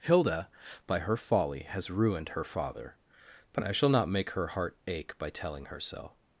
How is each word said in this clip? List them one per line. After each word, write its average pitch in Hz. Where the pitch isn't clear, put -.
Hilda, 131
by 90
her 90
folly, 78
has -
ruined 92
her 80
father, -
but -
I 98
shall 139
not 117
make 98
her 87
heart 87
ache 85
by 76
telling 73
her 73
so." -